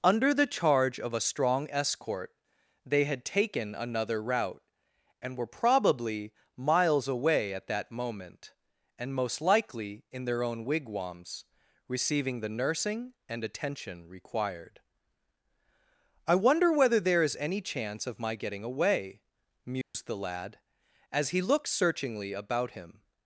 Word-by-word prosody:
Under 225 Hz, +10 st, +6 dB
the 290 Hz, 0 st, +5 dB
charge 135 Hz, -, +3 dB
of 120 Hz, -, -5 dB
a 115 Hz, -, 0 dB
strong 135 Hz, +1 st, +2 dB
escort 145 Hz, 0 st, -2 dB, 0.5 s
they 145 Hz, +2 st, +4 dB
had 140 Hz, -3 st, -3 dB
taken 200 Hz, -, 0 dB
another 115 Hz, -2 st, -2 dB
route, 125 Hz, +2 st, -1 dB, 0.6 s
and 130 Hz, +1 st, -7 dB
were 120 Hz, -1 st, -3 dB
probably 120 Hz, -, +2 dB, 0.2 s
miles 150 Hz, 0 st, +4 dB
away 130 Hz, -6 st, +2 dB
at 95 Hz, -, -8 dB
that 105 Hz, -, -3 dB
moment, 115 Hz, -7 st, -8 dB, 0.4 s
and 125 Hz, +3 st, -6 dB
most 130 Hz, +1 st, -1 dB
likely 120 Hz, -, +1 dB
in 130 Hz, 0 st, -8 dB
their 120 Hz, 0 st, 0 dB
own 115 Hz, -2 st, -3 dB
wigwams, 100 Hz, -, -4 dB, 0.4 s
receiving 130 Hz, 0 st, 0 dB
the 110 Hz, -1 st, -4 dB
nursing 210 Hz, -, -2 dB, 0.2 s
and 115 Hz, 0 st, -6 dB
attention 110 Hz, -, -7 dB
required. 95 Hz, -1 st, -6 dB, 1.5 s
"I 170 Hz, -, +5 dB
wonder 290 Hz, -, +6 dB
whether 255 Hz, -6 st, +6 dB
there 180 Hz, -4 st, +4 dB
is 155 Hz, -3 st, +2 dB
any 180 Hz, +8 st, -2 dB
chance 110 Hz, -, -5 dB
of 125 Hz, -, -7 dB
my 110 Hz, -1 st, -2 dB
getting 100 Hz, -2 st, -6 dB
away?" 125 Hz, -, 0 dB, 0.5 s
mused 130 Hz, +1 st, -6 dB
the -, -, -4 dB
lad, 90 Hz, -2 st, -7 dB, 0.5 s
as 145 Hz, 0 st, +1 dB
he 185 Hz, +1 st, +1 dB
looked 285 Hz, +8 st, +2 dB
searchingly 120 Hz, -, 0 dB
about 120 Hz, +5 st, -2 dB
him. 90 Hz, +4 st, -16 dB
125 Hz, 135 wpm, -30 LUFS, 110-160 Hz, 1.5 s, Under